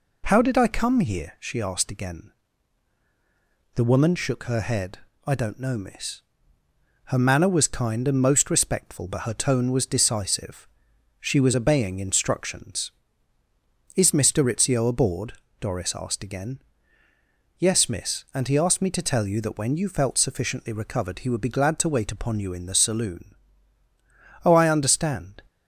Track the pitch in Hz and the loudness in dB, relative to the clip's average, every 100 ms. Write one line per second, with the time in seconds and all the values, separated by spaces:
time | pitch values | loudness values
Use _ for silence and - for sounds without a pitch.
0 | _ _ - 208 254 254 233 - 233 262 | _ _ 2 4 4 4 2 2 2 2
1 | 135 92 73 - - 120 98 90 - 98 | 2 -2 -6 -12 -8 -4 -4 -4 -6 -6
2 | 92 82 - _ _ _ _ _ _ _ | -10 -10 -16 _ _ _ _ _ _ _
3 | _ _ _ _ _ _ _ - 117 131 | _ _ _ _ _ _ _ -2 4 4
4 | 151 117 - - - 117 85 107 92 - | 4 2 -4 -6 -4 -4 -2 -4 -4 -12
5 | - _ - 131 110 110 131 120 92 - | -20 _ -4 -2 -2 -4 -6 -6 -8 -12
6 | - - _ _ _ _ _ _ _ _ | -12 -12 _ _ _ _ _ _ _ _
7 | - 127 127 139 190 175 - - 117 110 | -4 2 4 4 4 2 0 -2 -2 -2
8 | 131 135 127 143 - - - 113 _ - | 0 2 4 4 2 0 0 -4 _ -14
9 | 92 95 - 107 - 127 123 131 - 131 | -8 -6 -6 -2 0 2 2 0 0 0
10 | - 107 107 - - - - _ _ _ | 2 0 -4 -6 -6 -18 -20 _ _ _
11 | _ _ - 147 131 127 117 147 95 92 | _ _ 0 4 4 4 2 2 0 -4
12 | 95 - - - - - 98 - - _ | -2 0 0 -4 -4 -12 -10 -8 -8 _
13 | _ _ _ _ _ _ _ _ _ - | _ _ _ _ _ _ _ _ _ 2
14 | 185 151 131 - 127 - - 120 117 123 | 4 4 4 4 2 2 0 2 2 2
15 | 117 87 113 - _ _ 107 90 90 - | 0 0 -8 -14 _ _ -6 -4 -6 -8
16 | 87 - 98 98 101 135 _ _ _ _ | -8 -8 -8 -10 -8 -10 _ _ _ _
17 | _ _ _ _ _ _ 180 - - 95 | _ _ _ _ _ _ 2 2 0 -2
18 | - - _ 135 123 143 175 - 190 180 | -4 -8 _ -4 0 2 2 2 0 -2
19 | 170 123 101 107 107 - 110 156 196 - | -2 -2 0 -4 -4 -6 -4 -2 -2 0
20 | 135 - - - 135 131 - 107 110 131 | 0 0 -2 -2 -6 -6 -8 -8 -4 -4
21 | 98 95 127 117 120 135 143 156 165 139 | -4 -6 -4 -2 -2 0 0 0 0 0
22 | 104 - 120 107 98 90 90 98 - 110 | -2 -4 -4 -2 -4 -6 -2 0 0 0
23 | 110 85 - _ _ _ _ _ _ _ | -4 -6 -16 _ _ _ _ _ _ _
24 | _ _ - - 175 165 165 156 135 - | _ _ -20 -2 4 6 6 2 2 2
25 | 160 113 90 101 _ _ | 0 -4 -10 -20 _ _